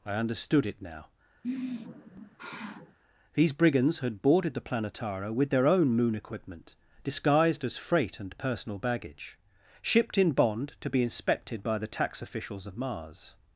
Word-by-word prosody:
I 100 Hz, -1 st, -4 dB
understood 115 Hz, +6 st, +1 dB
it 105 Hz, -, -7 dB
now. 80 Hz, -5 st, -13 dB, 2.3 s
These 150 Hz, -1 st, +4 dB
brigands 155 Hz, 0 st, +4 dB
had 120 Hz, -7 st, -5 dB
boarded 165 Hz, +1 st, +4 dB
the 125 Hz, -, -5 dB
Planetara 105 Hz, -3 st, -5 dB
with 140 Hz, +3 st, +1 dB
their 130 Hz, -1 st, +3 dB
own 150 Hz, -8 st, +5 dB
Moon 120 Hz, -1 st, +2 dB
equipment, 105 Hz, -6 st, -11 dB, 0.3 s
disguised 150 Hz, +2 st, +3 dB
as 125 Hz, -, -2 dB
freight 170 Hz, -9 st, 0 dB
and 95 Hz, -2 st, -11 dB
personal 120 Hz, -5 st, -4 dB
baggage. 120 Hz, -10 st, -6 dB, 0.4 s
Shipped 230 Hz, -2 st, +3 dB
in 185 Hz, -4 st, +5 dB
bond, 120 Hz, +2 st, +1 dB
to -, -, -5 dB
be 125 Hz, -1 st, +2 dB
inspected 115 Hz, -2 st, -1 dB
by 110 Hz, -2 st, 0 dB
the 110 Hz, 0 st, -6 dB
tax -, -, -3 dB
officials 100 Hz, -1 st, -8 dB
of 100 Hz, -1 st, -12 dB
Mars. 110 Hz, -12 st, -8 dB
120 Hz, 145 wpm, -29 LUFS, 105-145 Hz, 2.3 s, own